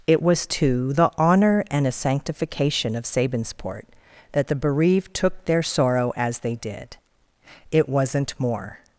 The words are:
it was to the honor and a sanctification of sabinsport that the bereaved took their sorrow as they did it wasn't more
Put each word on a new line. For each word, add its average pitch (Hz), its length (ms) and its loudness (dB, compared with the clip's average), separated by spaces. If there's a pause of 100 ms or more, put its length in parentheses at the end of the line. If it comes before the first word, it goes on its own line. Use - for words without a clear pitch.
it 160 140 4
was 165 280 2
to 131 440 0
the 160 260 2
honor 196 520 4
and 143 160 0
a 127 60 0
sanctification 143 1040 -2
of 117 80 -8
sabinsport 113 800 -4 (480)
that 143 160 0
the 147 80 0
bereaved 160 580 2
took - 300 -2
their 165 180 0
sorrow 127 540 0
as 120 240 -4
they 120 160 -4
did - 400 -12 (760)
it 156 160 2
wasn't 135 500 -2
more 117 420 -4 (180)